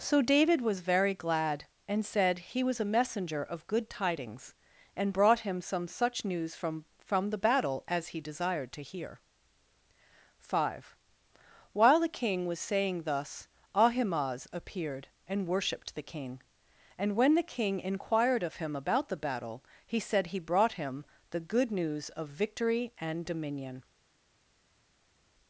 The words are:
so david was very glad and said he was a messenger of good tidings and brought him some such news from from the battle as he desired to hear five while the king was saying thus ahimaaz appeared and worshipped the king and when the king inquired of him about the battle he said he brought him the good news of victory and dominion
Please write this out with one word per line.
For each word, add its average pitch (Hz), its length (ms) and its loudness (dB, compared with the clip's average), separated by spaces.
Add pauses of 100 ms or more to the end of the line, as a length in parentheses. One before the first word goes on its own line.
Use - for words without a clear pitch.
so 294 220 4
david 285 380 6
was 214 180 0
very 185 340 4
glad 160 520 0 (220)
and 208 160 0
said 185 460 2
he 254 140 0
was 254 160 0
a 208 160 0
messenger 180 480 0
of - 240 -8
good 220 200 -2
tidings 151 680 -6 (400)
and 196 180 0
brought 208 280 6
him 185 200 -2
some 175 260 -4
such - 380 -2
news 170 300 -2
from 160 300 -4 (120)
from 196 320 0
the 208 80 -2
battle 196 500 0
as 175 200 -2
he 165 120 -6
desired 151 520 -4
to 151 100 -10
hear 151 380 -10 (1200)
five 147 560 -4 (760)
while 247 280 6
the 330 100 0
king 185 380 -2
was 170 120 -2
saying 196 440 -2
thus 143 440 -4 (280)
ahimaaz 190 760 2
appeared 156 580 -6 (180)
and 196 200 -2
worshipped - 460 -2
the 156 80 -6
king 131 400 -8 (560)
and 208 180 0
when 269 200 6
the 339 80 4
king 202 360 -2
inquired 220 640 0
of 165 140 -4
him 151 200 -4
about 185 340 0
the 165 140 -4
battle 120 400 -6 (220)
he 226 140 -2
said 196 280 0
he 190 120 -6
brought 180 420 2
him 139 240 -6 (240)
the 175 100 -4
good 220 300 0
news 160 400 -2
of 160 180 -8
victory 226 720 -2
and 165 240 -4
dominion 143 600 -6 (1700)